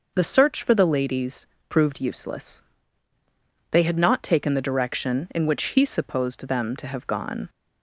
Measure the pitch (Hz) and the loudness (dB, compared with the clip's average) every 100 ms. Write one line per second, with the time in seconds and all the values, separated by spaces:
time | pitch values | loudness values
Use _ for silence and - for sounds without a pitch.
0 | _ - 170 - 294 - - 214 180 143 | _ -2 2 4 4 2 2 4 4 2
1 | 135 131 127 - _ _ _ 160 151 143 | 0 -2 -4 -8 _ _ _ 2 2 0
2 | 127 - - - - - _ _ _ _ | -4 -4 -8 -8 -10 -20 _ _ _ _
3 | _ _ _ _ _ _ _ 170 165 170 | _ _ _ _ _ _ _ 2 2 2
4 | 175 247 - 156 147 139 135 131 123 - | 2 2 0 0 2 -2 0 -2 -2 -2
5 | 131 127 175 165 156 147 - - 277 - | -2 -2 -2 -2 0 -2 0 2 2 -2
6 | - 131 127 - 139 127 113 131 131 131 | -2 -2 -4 -6 -2 -2 -2 -6 -6 -8
7 | - 104 - - - _ _ _ | -4 -6 -4 -8 -8 _ _ _